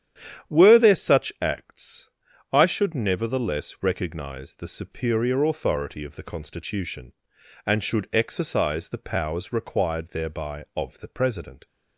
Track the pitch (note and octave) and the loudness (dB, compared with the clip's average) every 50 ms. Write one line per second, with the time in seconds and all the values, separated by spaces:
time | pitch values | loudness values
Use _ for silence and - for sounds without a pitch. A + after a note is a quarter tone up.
0 | _ _ _ - - - - - - _ D#3 D#3 F3+ G#3 A3+ A#3 A3+ G#3+ F#3+ - | _ _ _ -20 -20 -18 -18 -20 -12 _ 6 8 10 10 10 10 8 6 6 4
1 | - - C#3+ C3+ - - - _ F2+ D#2+ C#2 - _ _ _ - - - - - | 4 4 4 4 4 -2 -6 _ -2 -2 -2 -4 _ _ _ -14 -14 -12 -12 -16
2 | - _ _ _ _ _ _ _ _ _ - C#3 E3 F3+ - - G3+ F3 - C#3 | -18 _ _ _ _ _ _ _ _ _ 4 4 4 4 4 0 0 0 0 0
3 | G#2+ G2 F#2 F#2 A2+ A2+ B2 C3 B2 F#2 D2+ D2 - - - _ - F#2 F2+ - | 0 0 0 0 0 -2 -2 -2 -2 -2 -2 -4 -4 -8 -10 _ 0 0 0 0
4 | F#2+ E2 D#2+ D#2+ C#2+ C#2 C2+ C2+ C#2 - - _ F2 - - - - _ - - | -4 -6 -4 -8 -8 -8 -10 -10 -12 -14 -12 _ -10 -10 -8 -8 -10 _ -8 -4
5 | - A#2 A2+ A2 A#2+ B2 B2+ C3+ D3 D#3 D3 - - G#2 D#2 C#2+ C#2+ D2 - D#2 | -2 0 0 2 0 0 2 2 0 0 0 0 -2 0 0 0 -4 -6 -8 -10
6 | D2 D2 - - F2+ - - E2 D2+ - - - - - - G2+ F2+ - - - | -10 -10 -10 -12 -12 -8 -10 -10 -10 -8 -10 -10 -8 -6 -6 -4 -6 -6 -8 -12
7 | B1 B1 _ _ _ _ _ _ _ - - - _ G2+ G#2 A2 - - - G#2+ | -14 -18 _ _ _ _ _ _ _ -20 -20 -8 _ -2 0 0 0 0 -2 -2
8 | G2+ _ - A2 A#2 - - - E3 - - A2 F2 D#2 D2+ E2 - - - - | -2 _ 0 0 0 0 -4 -4 -4 -2 0 0 0 0 -2 -4 -6 -8 -10 -10
9 | _ - - F2+ D#2 D#2 D#2+ F2+ - - - A2+ - - - G#2+ F#2+ E2 D#2+ E2 | _ -4 -4 -4 -2 -2 -4 -6 -6 -4 -6 -6 -6 -2 -2 0 0 0 -2 -4
10 | E2 - - F#2+ D#2+ D#2+ D#2 D#2+ D#2 D2 D2 D2 D2 _ _ - D#2 - - - | -6 -6 -6 -6 -6 -4 -6 -6 -6 -6 -8 -10 -12 _ _ -4 -4 -4 -8 -16
11 | - - _ - B2+ C3 A2 F#2+ D2+ D2 C2+ C#2 - _ _ _ _ _ _ | -18 -16 _ -2 -2 -2 -2 -4 -10 -12 -16 -20 -20 _ _ _ _ _ _